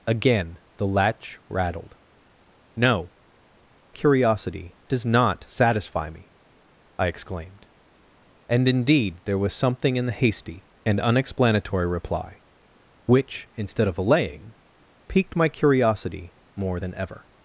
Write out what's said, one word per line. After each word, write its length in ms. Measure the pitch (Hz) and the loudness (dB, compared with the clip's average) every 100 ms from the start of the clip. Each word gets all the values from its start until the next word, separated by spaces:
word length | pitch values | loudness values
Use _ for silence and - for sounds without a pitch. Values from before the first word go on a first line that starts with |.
| - | -2
Again 520 | 113 131 113 85 90 _ - | 0 2 2 -2 -12 _ -6
the 100 | 98 | 0
latch 520 | 98 98 - - - _ | 2 2 -2 -16 -20 _
rattled. 480 | 95 90 - - - _ _ _ _ _ _ _ | -4 -4 -6 -14 -20 _ _ _ _ _ _ _
"No; 360 | - 127 104 87 _ _ _ _ _ _ _ _ | -2 0 0 -4 _ _ _ _ _ _ _ _
curiosity 880 | - 147 135 117 107 - 87 87 _ _ | 0 2 4 4 0 -4 -10 -14 _ _
does 160 | 127 | -2
not 400 | 117 117 117 85 - | 2 4 4 0 -8
satisfy 600 | - 117 110 - 82 80 | 2 2 2 -2 -6 -6
me!" 240 | 80 - _ _ _ _ _ _ - | -12 -20 _ _ _ _ _ _ -4
I 80 | 90 | -2
exclaimed: 600 | - - 90 92 98 - _ _ _ _ _ _ _ - | -2 -10 -10 -10 -20 -20 _ _ _ _ _ _ _ -2
and 180 | 120 127 | 2 2
indeed 540 | 127 123 151 101 82 | 2 4 2 2 -6
there 140 | - 98 | -4 -2
was 140 | 101 | -2
something 440 | - 131 127 139 127 | 0 -2 0 -2 -2
in 100 | 123 | -4
the 60 | |
hasty 520 | - 123 - - 87 _ _ | 0 0 0 -10 -16 _ _
and 140 | 113 101 | -2 0
unexplanatory 840 | 117 120 135 - 120 107 - 92 87 | 2 2 0 0 2 2 0 -2 -2
reply 560 | 87 - 82 85 - _ _ _ _ _ _ | -4 -4 -6 -6 -16 _ _ _ _ _ _
which, 440 | - 127 135 - - | 2 2 2 -14 -14
instead 320 | - 101 - 104 | -10 -6 0 -2
of 120 | 87 | 0
allaying, 560 | 95 160 104 73 101 - _ _ _ _ - | 2 2 0 -8 -20 -20 _ _ _ _ -2
piqued 260 | 190 - | -2 0
my 140 | 170 160 | 0 0
curiosity 880 | - 147 131 117 104 90 85 85 _ _ | 2 2 4 4 0 -6 -10 -16 _ _
more 240 | - 95 87 | -6 -4 -4
than 180 | 90 | -6
ever. 340 | 90 92 - - _ | -8 -10 -10 -20 _